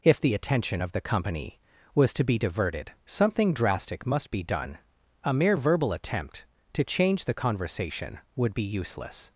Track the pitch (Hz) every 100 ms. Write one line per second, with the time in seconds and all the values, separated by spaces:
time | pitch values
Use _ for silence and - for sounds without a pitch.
0 | 165 139 143 104 - 135 - 90 90 95
1 | - 104 98 80 60 - _ _ _ -
2 | 135 - 131 113 101 90 92 78 - -
3 | - - 208 214 208 139 113 95 - 85
4 | 120 139 - 101 85 87 71 - _ _
5 | _ _ - 131 180 185 131 170 131 87
6 | - 104 71 - - _ _ - 135 -
7 | 185 190 - - 127 104 87 - 87 -
8 | - - _ - 120 101 101 104 87 -
9 | 120 - -